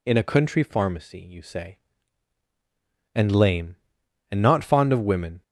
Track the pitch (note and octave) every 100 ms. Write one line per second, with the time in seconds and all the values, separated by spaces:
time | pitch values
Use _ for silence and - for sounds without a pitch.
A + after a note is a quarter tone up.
0 | - A#2 - C#3+ D3+ D#3+ C#3+ A2+ G2 F2
1 | - F#2 F2 F2 - F#2 E2+ F#2+ _ _
2 | _ _ _ _ _ _ _ _ _ _
3 | _ - G#2 G2+ G2+ F2 E2+ - _ _
4 | _ _ _ G2+ A2 D#3 - C#3+ C#3 B2+
5 | G2+ F#2 E2 F2 _